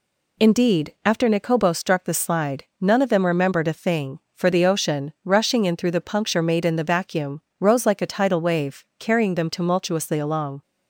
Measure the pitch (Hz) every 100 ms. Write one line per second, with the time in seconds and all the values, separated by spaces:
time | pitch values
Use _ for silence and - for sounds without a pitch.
0 | _ _ _ _ 220 214 247 170 147 _
1 | 202 226 240 208 - 240 190 165 - 185
2 | - 165 - 170 147 147 _ _ 185 240
3 | 262 202 180 175 185 175 160 156 190 165
4 | 135 - _ _ 180 175 180 196 - 143
5 | 143 _ 180 202 220 247 190 170 180 170
6 | - 208 220 175 165 165 170 165 160 175
7 | 185 165 143 147 _ _ 190 240 233 202
8 | 175 - 196 175 170 165 139 - _ _
9 | - 233 214 175 165 - 175 185 - 165
10 | - 156 147 156 147 139 _ _